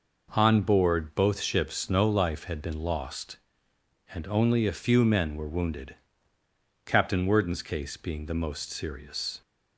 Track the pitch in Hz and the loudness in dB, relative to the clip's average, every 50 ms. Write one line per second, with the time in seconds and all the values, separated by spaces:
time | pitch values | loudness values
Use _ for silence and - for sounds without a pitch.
0 | _ _ _ _ _ - - 110 107 110 110 107 92 110 104 98 92 87 85 85 | _ _ _ _ _ -4 0 4 4 6 6 4 4 4 4 4 6 4 4 2
1 | 80 78 _ - 98 104 104 - - - - 95 78 - - - - - 92 92 | -2 -2 _ 2 2 2 2 0 -6 0 0 0 0 0 -4 -8 -4 0 2 2
2 | 104 110 104 101 90 82 78 76 - - 85 76 76 82 78 78 80 85 82 73 | 4 4 2 2 0 0 -2 -6 -6 -8 -8 -6 -4 -6 -6 -4 -4 -4 -4 -4
3 | 67 65 - - - - - _ _ _ _ _ _ _ _ _ _ _ _ _ | -4 -8 -10 -12 -14 -14 -18 _ _ _ _ _ _ _ _ _ _ _ _ _
4 | _ _ - 85 82 95 104 107 117 120 120 117 110 101 87 - - 120 120 120 | _ _ -10 -10 -6 -2 0 2 2 4 2 2 2 0 -2 -2 0 4 4 6
5 | 120 110 107 98 85 78 76 76 78 76 78 87 87 82 76 69 65 - - _ | 6 4 4 2 2 -2 -4 -6 -8 -4 -2 -2 -2 -2 -4 -6 -10 -14 -18 _
6 | _ _ _ _ _ _ _ _ _ _ _ _ _ _ _ _ _ - - 107 | _ _ _ _ _ _ _ _ _ _ _ _ _ _ _ _ _ 0 2 2
7 | 98 - 101 92 92 92 104 107 98 87 85 - - - 87 78 71 71 - - | 2 2 0 0 2 2 2 2 2 0 -6 -6 -6 -6 -6 -6 -6 -8 -12 -10
8 | - 90 78 76 76 76 82 82 82 76 73 - - - - - - 78 71 - | -8 -8 -6 -6 -6 -4 -4 -4 -2 -4 -6 -8 -12 -12 -10 -8 -8 -8 -10 -10
9 | - - - - - - - - _ _ _ _ _ _ _ | -16 -12 -10 -8 -8 -8 -10 -12 _ _ _ _ _ _ _